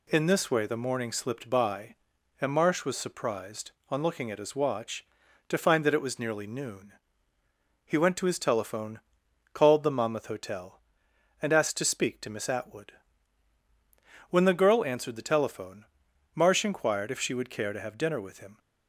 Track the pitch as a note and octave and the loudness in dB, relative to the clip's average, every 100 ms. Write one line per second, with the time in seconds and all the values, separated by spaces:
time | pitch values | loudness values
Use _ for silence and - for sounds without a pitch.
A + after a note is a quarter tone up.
0 | _ D#3+ D#3+ G3 - A#2 G#2+ A#2 B2+ B2+ | _ 0 2 0 0 -2 -2 -4 -4 -4
1 | A#2 - B2+ A2+ A#2+ B2+ A2 G2 A2 - | -4 -6 -6 -8 -2 0 0 -4 -12 -20
2 | _ _ _ _ C3+ D3 F3 F3 C#3 A#2+ | _ _ _ _ -2 2 2 0 -6 -6
3 | - - B2 G2+ F#2 A2 - _ _ C#3 | -10 -6 -6 -6 -12 -14 -16 _ _ -4
4 | E3 D#3+ A#2 G2+ G2+ C3+ C#3 G#2 A#2 - | -4 -4 -10 -8 -10 -4 -2 -4 -8 -14
5 | _ _ _ _ _ E3 F3+ D#3+ D3 D3+ | _ _ _ _ _ 0 4 4 4 2
6 | C#3 A#2+ A#2 G#2 G#2 B2 C3+ G2 G2+ _ | -2 -4 -4 -4 -8 -8 -10 -12 -18 _
7 | _ _ _ _ _ _ _ _ _ D#3 | _ _ _ _ _ _ _ _ _ 2
8 | F3+ F3+ F#3 F3 - A2+ G#2 A2+ A2 A2 | 2 2 -2 0 0 0 0 -8 -8 -12
9 | _ _ _ _ _ - D3+ D3+ D3 C3+ | _ _ _ _ _ 6 8 8 4 0
10 | A2+ A2 - G#2+ - G2 F#2 _ _ _ | -2 -2 -8 -10 -8 -10 -10 _ _ _
11 | _ _ _ _ D3+ D#3 D3+ - D#3+ - | _ _ _ _ 2 4 4 -2 -4 0
12 | C#3 - - G#2+ - B2+ - G#2 G2+ _ | -2 -4 -12 -8 -4 -4 -6 -16 -18 _
13 | _ _ _ _ _ _ _ _ _ _ | _ _ _ _ _ _ _ _ _ _
14 | _ - - F3+ F#3 F3 F#3+ A#3 C#3+ B2 | _ -20 2 4 6 6 6 6 2 -2
15 | - A2+ - D#3 B2+ - F#2 G2 A2 _ | -6 -10 0 2 2 -4 -14 -16 _ _
16 | _ _ _ D#3 E3+ F#3 G#3+ F#3 A#2+ G2+ | _ _ _ 2 4 4 0 0 0 0
17 | G#2 B2+ - B2 B2 - G#2 G#2 G#2 G#2+ | -2 -6 -4 -4 -6 -4 -4 -4 -10 -4
18 | D#3+ C#3+ G2 - G2+ G#2+ _ _ | -4 -4 -8 -16 -20 -20 _ _